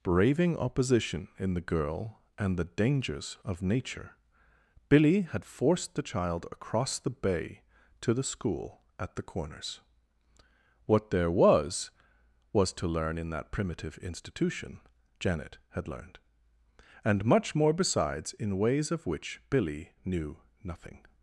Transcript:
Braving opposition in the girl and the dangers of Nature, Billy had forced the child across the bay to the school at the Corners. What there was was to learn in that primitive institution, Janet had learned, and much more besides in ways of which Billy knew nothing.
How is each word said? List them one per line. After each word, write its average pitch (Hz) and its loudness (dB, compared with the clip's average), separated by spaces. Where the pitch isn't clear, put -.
Braving 139 4
opposition 123 0
in 95 -2
the 87 -4
girl 82 -2
and 95 -2
the 82 -2
dangers 113 -2
of 90 -4
Nature, 104 -4
Billy 156 8
had 117 -4
forced - 0
the 147 -2
child 87 -2
across - -4
the - -4
bay 98 -2
to - 0
the 127 0
school - -4
at - -10
the - -8
Corners. 76 -10
What 107 2
there 87 2
was 95 4
was 95 4
to - -6
learn 82 -2
in 82 -6
that 78 -8
primitive 85 -6
institution, - -6
Janet 82 -4
had - -6
learned, - -14
and 104 2
much 196 4
more 151 4
besides 80 -2
in 101 -4
ways 135 2
of 160 -6
which - -6
Billy 85 -2
knew 82 -4
nothing. - -12